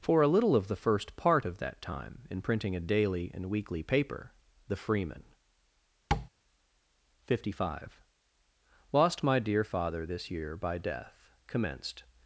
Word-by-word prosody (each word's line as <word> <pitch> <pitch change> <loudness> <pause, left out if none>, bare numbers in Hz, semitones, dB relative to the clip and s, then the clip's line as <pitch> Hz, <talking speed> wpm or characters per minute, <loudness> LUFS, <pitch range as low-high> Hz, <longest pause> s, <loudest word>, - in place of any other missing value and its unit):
(For 160 -2 +6
a - - +7
little 205 +8 +6
of 100 -3 +4
the 105 - -1
first 105 +2 0
part 165 -7 +5
of 90 -3 -5
that - - -6
time - - -9
in 95 - -5
printing 110 -2 0
a 90 - -2
daily 90 -1 +1
and 95 0 -7
weekly 100 -6 -3
paper, 135 - 0 0.4
"the - - -1
Freeman.") 105 -4 -2 2.0
Fifty - - -1
five, - - -7 0.9
lost 165 +4 +5
my 135 -2 +5
dear 105 -2 +2
father 85 -5 -3
this 90 +1 -6
year 80 -3 -6
by 85 +1 -3
death. 85 - -8 0.2
Commenced - - -4
105 Hz, 145 wpm, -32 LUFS, 90-130 Hz, 2.0 s, a